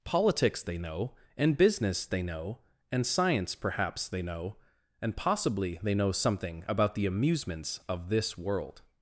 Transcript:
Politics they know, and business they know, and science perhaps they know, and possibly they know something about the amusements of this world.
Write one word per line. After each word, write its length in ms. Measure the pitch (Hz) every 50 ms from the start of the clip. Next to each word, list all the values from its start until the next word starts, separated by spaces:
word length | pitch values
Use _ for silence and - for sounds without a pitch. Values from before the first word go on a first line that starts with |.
| _
Politics 600 | - - 170 208 214 175 - 135 110 - - -
they 140 | 87 87
know, 360 | 85 85 82 78 87 110 127 - _ - _ _
and 220 | - 139 160 147 -
business 480 | 180 214 214 - 113 98 87 - -
they 160 | - - 92
know, 360 | 92 87 82 80 80 95 123 - _ _ _ _ _ _
and 160 | - 127 120
science 480 | - - - 180 185 156 104 90 - -
perhaps 540 | - - 98 90 - 98 85 - - - -
they 140 | - 92
know, 340 | 87 87 85 82 85 98 107 - _ _ _ _ _ _ _ _
and 140 | - 113 104
possibly 600 | - - 175 202 202 - 147 107 95 98 90 85 80
they 120 | - 104 101
know 180 | 101 101 98
something 520 | 92 - - 123 104 92 - 87 82 82 - -
about 260 | 107 101 107 101 -
the 120 | 107 101
amusements 760 | 95 92 101 123 156 170 151 - - 85 80 76 - - - _ -
of 200 | 92 87 87 90
this 280 | 107 110 107 - - -
world. 440 | 85 98 101 90 73 65 - - - _ _ _